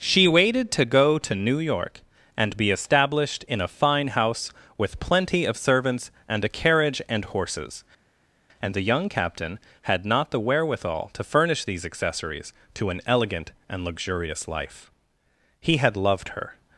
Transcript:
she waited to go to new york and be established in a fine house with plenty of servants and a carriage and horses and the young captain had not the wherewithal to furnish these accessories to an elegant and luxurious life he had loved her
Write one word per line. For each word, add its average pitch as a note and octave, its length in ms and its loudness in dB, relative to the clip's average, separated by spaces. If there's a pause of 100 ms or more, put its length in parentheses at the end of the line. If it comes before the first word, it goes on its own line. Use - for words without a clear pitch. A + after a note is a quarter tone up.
she F#3+ 240 6
waited A3 440 4
to C#3+ 140 2
go C#3 340 4
to - 160 -4
new A2+ 240 0
york C#3+ 420 -4 (340)
and G#2 220 -2
be G#2 140 2
established C#3+ 720 0
in A2+ 180 -4
a B2+ 60 -2
fine C#3+ 400 0
house A2+ 440 0 (240)
with - 240 -4
plenty F3+ 460 0
of A2+ 100 -2
servants B2+ 540 0 (180)
and G#2+ 160 -2
a G#2+ 60 -2
carriage D#3 580 0
and A2 160 -2
horses - 600 -6 (800)
and G2 120 -4
the G2 60 0
young C3 300 0
captain F2 500 -4 (220)
had F#2+ 240 0
not A#2+ 240 2
the B2+ 100 0
wherewithal A#2+ 720 -2
to - 100 -10
furnish D#3+ 440 2
these F2+ 180 -4
accessories - 720 -6 (180)
to G#2 160 -2
an F2+ 180 -4
elegant G#2+ 460 0 (160)
and F#2 160 -6
luxurious E2+ 640 -4
life D#2 420 -8 (680)
he E3 180 4
had A#2+ 180 2
loved G2 340 2
her - 240 -10 (240)